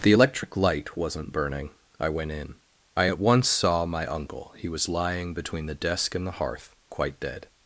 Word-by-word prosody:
The 105 - +8
electric 125 0 +5
light 90 -6 +1
wasn't - - -5
burning. 70 0 -3 0.3
I 80 - 0
went 80 0 -4
in. 75 -3 -9 0.4
I 90 0 +4
at 95 -1 0
once 120 +5 +6
saw 85 0 +5
my 85 -1 -3
uncle 75 -3 -8
he - - -8
was 80 -2 +1
lying 90 0 -2
between 80 0 -6
the 75 - -6
desk 85 +5 0
and 90 0 -4
the 95 - -7
hearth, - - -6 0.2
quite - - -4
dead. - - -8
85 Hz, 195 wpm, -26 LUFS, 75-90 Hz, 0.4 s, The